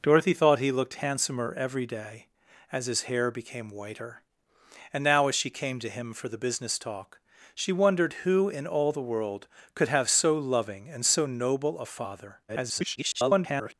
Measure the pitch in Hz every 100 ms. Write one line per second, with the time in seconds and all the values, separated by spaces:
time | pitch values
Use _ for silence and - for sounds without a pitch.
0 | 147 156 185 175 156 139 135 131 131 -
1 | 143 139 - 127 117 180 131 131 120 113
2 | 107 113 - _ _ - _ 131 123 113
3 | - 123 120 117 117 123 110 101 104 107
4 | 117 117 _ _ _ _ _ - - 143
5 | 147 147 139 127 131 - 139 127 113 104
6 | 120 110 120 110 123 117 120 - 120 101
7 | 95 - _ _ - - - 185 196 185
8 | 165 - 180 190 196 143 156 156 147 147
9 | 123 113 107 101 - - - - 143 143
10 | 120 - 165 156 135 123 107 98 117 135
11 | 123 - 147 120 123 135 147 - 120 -
12 | 101 98 101 - - 113 123 - 117 -
13 | - - 127 196 175 139 107